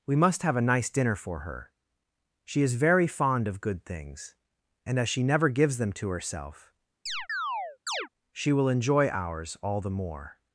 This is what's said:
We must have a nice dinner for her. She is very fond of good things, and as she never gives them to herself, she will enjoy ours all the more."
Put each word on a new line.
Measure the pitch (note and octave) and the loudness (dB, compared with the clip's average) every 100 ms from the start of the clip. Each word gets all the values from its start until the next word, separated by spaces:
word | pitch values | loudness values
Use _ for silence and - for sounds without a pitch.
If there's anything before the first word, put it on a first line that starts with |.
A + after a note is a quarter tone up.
We | - | 2
must | C#3+ F3+ F3 | 4 4 4
have | F3 | 0
a | B2 | 2
nice | A#2+ B2 A2+ | 4 2 2
dinner | C3+ A#2+ | 0 2
for | G2+ - E2 | 0 -4 -8
her. | E2 B1 - _ _ _ _ _ _ _ | -8 -10 -14 _ _ _ _ _ _ _
She | - D3 | -4 0
is | C#3 | 2
very | A#2+ D#3 F3+ E3+ | 4 4 4 4
fond | - C#3 B2+ G#2 | 2 2 2 0
of | G2 | -2
good | G#2+ F2+ | -4 -4
things, | - E2+ C#2+ C#2 - _ _ _ _ _ | -6 -8 -8 -14 -16 _ _ _ _ _
and | - B2+ | -4 0
as | A#2+ | 0
she | - | 0
never | B2+ D3+ D#3 | 2 4 2
gives | A#2+ D3+ B2 | 4 2 2
them | A2 | -2
to | - G#2 | -2 -4
herself, | F2 - E2+ C#2+ - - _ _ _ - - F#5+ C6+ C6+ A#5 F5 C#5 - D5+ F4 _ _ | -4 -6 -8 -10 -14 -20 _ _ _ -10 -8 -6 -6 -4 -4 -8 -10 -8 -8 -8 _ _
she | - D3 | -6 0
will | C#3 C3+ | 2 2
enjoy | B2+ A#2 C#3+ C#3 | 2 2 2 2
ours | G2 F2 D#2+ E2 - | 0 -4 -6 -8 -8
all | G2+ G2+ | -4 -2
the | G2 | -2
more." | G2 F2+ D2 D2 - _ | -4 -4 -8 -12 -20 _